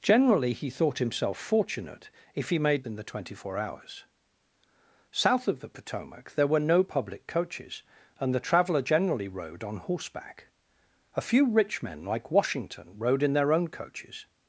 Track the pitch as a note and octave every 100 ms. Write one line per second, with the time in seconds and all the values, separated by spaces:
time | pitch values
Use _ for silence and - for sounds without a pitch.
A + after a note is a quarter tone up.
0 | - A3+ C4+ F#3 B2 B2 C#3 - D#3+ -
1 | A#2+ - G#2+ F#2+ - A3 - - D#2+ -
2 | - - - - C3 E3 D3+ C#3+ B2+ G#2+
3 | G#2 G#2+ F#2 G2+ G2 F#2+ G#2 - - -
4 | - _ _ _ _ _ _ _ _ _
5 | _ - G3 B3 - C#3+ A2 - - G#2
6 | C#2 - - - C#3+ D3+ D3+ F3 F#3+ C#3+
7 | G2+ G2 - E3+ F3 - - - _ -
8 | _ _ C3 B2+ - E3+ F3+ D#3 A#2+ D#3
9 | F#3+ B2+ G2 F#2+ E2 F2 G#2+ G#2 - F3+
10 | - - - - - _ _ _ _ _
11 | _ - - A#3+ C4+ A3 G#3+ - G2 D2+
12 | F2+ A2+ - E3+ - C#3 G#2 - E2 G2+
13 | A#2 C3+ C#3+ C#3+ C#3+ D#3+ E3+ - - -
14 | - A2 - _